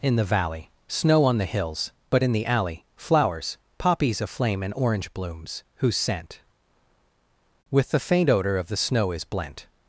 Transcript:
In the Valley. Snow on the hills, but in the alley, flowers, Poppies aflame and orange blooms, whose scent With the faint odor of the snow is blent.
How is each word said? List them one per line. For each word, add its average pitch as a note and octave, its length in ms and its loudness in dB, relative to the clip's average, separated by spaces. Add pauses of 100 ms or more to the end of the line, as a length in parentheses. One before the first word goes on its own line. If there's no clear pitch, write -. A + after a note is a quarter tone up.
In C3+ 140 2
the A2+ 80 2
Valley. F2 480 -2 (160)
Snow D#3 360 4
on B2 140 4
the G2+ 80 0
hills, F2 460 -4 (180)
but C3 140 2
in B2+ 80 2
the A2 140 0
alley, G2 400 -2 (100)
flowers, A2 640 0 (220)
Poppies D#3 400 0
aflame G#2 420 -2
and G2 140 -4
orange A2+ 380 -2
blooms, E2 500 -10 (120)
whose A#2+ 200 0
scent - 460 -6 (1300)
With C3+ 200 2
the C#3 80 2
faint F3 300 2
odor G2 280 2
of F2 100 -2
the G#2 80 -4
snow G#2+ 360 0
is E2 120 -6
blent. D#2+ 440 -8 (220)